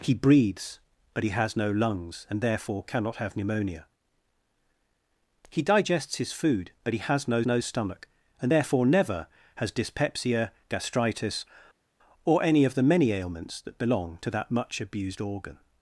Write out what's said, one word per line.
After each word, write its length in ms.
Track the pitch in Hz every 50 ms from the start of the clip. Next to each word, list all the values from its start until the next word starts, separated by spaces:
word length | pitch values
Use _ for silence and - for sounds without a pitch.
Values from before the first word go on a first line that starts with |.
He 140 | - - 127
breathes 640 | 98 - 135 147 143 117 101 90 - - - - _ _ _ _ _ _ _ _
but 120 | 120 110
he 40 | 107
has 260 | 95 117 110 110 -
no 120 | 113 107 104
lungs, 560 | 101 104 113 113 104 92 85 85 85 - - _
and 100 | 101 104
therefore 460 | 120 117 110 107 - - 104 98 -
cannot 320 | - - 123 104 113 -
have 180 | - 113 98 -
pneumonia. 500 | 110 98 101 107 107 101 95 85 80 - _ _ _ _ _ _ _ _ _ _ _ _ _ _ _ _ _ _ _ _ _ _ _ _ _ _ _ _ _ _ _ - -
He 120 | - 165
digests 580 | 147 196 202 214 185 - 175 160 - - - -
his 120 | 123 -
food, 400 | - - - 160 127 95 87 - _ _ _
but 80 | 120 113
he 60 | 104
has 280 | - - 143 143 -
no 160 | - 117 117 117
no 160 | 123 120 120
stomach, 480 | 117 - - 127 110 95 87 - - _ _ _ _ _ _ _
and 80 | -
therefore 380 | 123 160 156 143 - - 127 123
never 400 | 123 160 196 196 - 98 82 80 _ _ _ _ _ _
has 160 | - 117 98
dyspepsia, 800 | - - 110 - _ - 147 151 _ - - 123 117 113 113 - _ _ _ _
gastritis, 800 | - 95 - - - 127 117 113 104 - 110 107 - - - _ - - - - _ _ _ _ _ _ _ _ _ _ _
or 160 | 170 156 -
any 240 | - 170 156 151 139
of 80 | 131 -
the 80 | 135
many 300 | 127 143 170 180 147 113
ailments 500 | 104 95 92 87 87 82 85 - - -
that 160 | _ - -
belong 400 | _ 120 117 123 98 87 85 82 85
to 100 | - 120
that 180 | 107 107 - _
much 320 | 120 117 123 _ - -
abused 400 | 110 98 - 104 95 95 95 -
organ. 380 | 107 101 101 98 - 80 69 - _ _ _ _